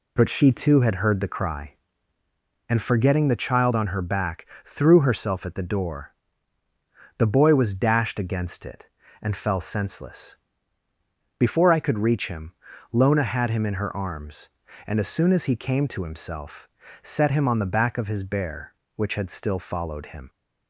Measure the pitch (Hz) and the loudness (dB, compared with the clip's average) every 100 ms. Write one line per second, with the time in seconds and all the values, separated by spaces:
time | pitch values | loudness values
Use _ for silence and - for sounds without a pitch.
0 | _ - 113 - 139 123 147 143 120 90 | _ 2 2 6 4 4 4 4 4 2
1 | 107 101 95 - 90 73 71 _ _ _ | 0 0 -2 -4 -6 -6 -10 _ _ _
2 | _ _ _ _ _ _ - 117 - 120 | _ _ _ _ _ _ -2 -2 2 2
3 | 131 147 147 117 - 127 123 113 101 95 | 4 4 2 0 0 0 2 0 -2 -4
4 | 90 98 87 85 - - - - 147 170 | -4 -2 -4 -6 -18 -20 -20 0 6 6
5 | 135 110 110 92 90 - 90 101 90 71 | 6 0 -4 -4 -6 -6 -4 -2 -4 -8
6 | 71 _ _ _ _ _ _ _ _ _ | -14 _ _ _ _ _ _ _ _ _
7 | - - 113 127 156 143 110 98 113 113 | -20 0 2 4 6 6 2 0 2 2
8 | 113 - 92 92 90 - - - - _ | 2 -6 -4 -4 -4 -8 -12 -14 -20 _
9 | _ - 107 101 107 95 - 107 101 - | _ -8 -6 -2 -2 -2 -2 -4 -4 -6
10 | 65 - - - _ _ _ _ _ _ | -10 -14 -16 -20 _ _ _ _ _ _
11 | _ _ _ _ 117 165 180 165 - 107 | _ _ _ _ 0 4 4 4 0 0
12 | 110 117 - 82 78 _ - - - 117 | 0 0 -4 -10 -12 _ -20 -20 -4 2
13 | 135 151 113 123 120 113 107 95 101 98 | 4 4 0 -2 -2 0 -2 -2 -4 -4
14 | 95 80 73 - - _ _ - - 110 | -6 -6 -10 -14 -18 _ _ -20 -4 -2
15 | 101 - 175 185 - 120 - 131 143 - | -2 0 2 2 0 -4 -2 -2 -2 -4
16 | 82 80 - 80 73 - - _ - - | -6 -8 -8 -8 -10 -18 -20 _ -20 -18
17 | - - 147 143 135 113 98 107 120 - | -6 0 2 2 2 0 0 0 0 -2
18 | 104 104 95 101 87 76 - _ _ - | -4 -6 -4 -4 -4 -8 -16 _ _ -6
19 | 104 - 95 - 110 95 - 90 85 76 | -4 -4 -6 -4 -4 -4 -4 -6 -6 -8
20 | - 76 67 _ _ _ | -12 -16 -18 _ _ _